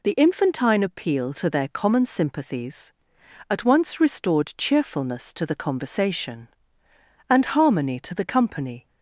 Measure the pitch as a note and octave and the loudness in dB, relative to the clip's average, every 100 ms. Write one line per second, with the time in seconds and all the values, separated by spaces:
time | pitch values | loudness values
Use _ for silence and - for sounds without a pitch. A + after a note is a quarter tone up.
0 | G#3 G#3 D#4 - F#4+ - A#3+ G#3+ G3 - | 0 2 2 4 0 2 2 2 0 -4
1 | E3+ C#3 B2+ C#3+ F3 D3 C3+ - G3+ A#3+ | -2 -2 -2 -2 -2 -2 -4 -2 0 2
2 | B3 - D#3 - - B2+ B2 - - _ | 0 0 -2 -2 -8 -8 -8 -10 -14 _
3 | _ _ _ - - G3+ A#3+ D4 E4+ - | _ _ _ -20 -6 0 4 4 2 2
4 | D#4 - F#3+ D#3 D3+ - - D4 C#4 D3+ | 2 2 2 2 0 -4 0 2 0 -4
5 | C3 B2 - - D#3 E3 - C3 C3 - | -4 -6 -8 -6 -4 -2 -2 -4 -4 -2
6 | G3 F3 - A#2 A#2 _ _ _ _ _ | -2 -2 -8 -12 -16 _ _ _ _ _
7 | _ _ _ B3+ C4 D4 D#4 F#3 C3+ B2+ | _ _ _ 2 4 4 4 4 0 -4
8 | - F#3 F#3 C4 A#3+ - C3 A#2+ _ _ | -6 -6 0 0 0 -2 -8 -10 _ _